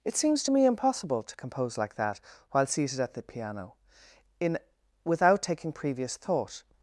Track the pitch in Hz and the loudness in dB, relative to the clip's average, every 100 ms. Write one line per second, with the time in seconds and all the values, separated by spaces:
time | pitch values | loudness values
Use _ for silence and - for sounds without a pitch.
0 | - - 302 302 - 269 262 240 269 262 | -4 0 2 2 2 4 4 4 0 -2
1 | 175 120 - - 127 - 123 113 107 - | -2 -2 -4 -12 -10 -4 -4 -2 -4 0
2 | 107 101 - - _ 139 135 - 143 131 | -2 -2 -14 -20 _ 0 2 0 -2 -2
3 | 123 120 - 120 110 104 95 _ _ _ | -4 -6 -12 -10 -8 -8 -12 _ _ _
4 | - _ _ _ 170 165 _ _ _ _ | -20 _ _ _ -2 -2 _ _ _ _
5 | 165 165 180 196 - 165 165 - 147 131 | -2 4 6 6 0 -4 -4 -4 -4 -2
6 | 127 - - 160 101 - _ _ | -6 -6 -2 -2 -2 -10 _ _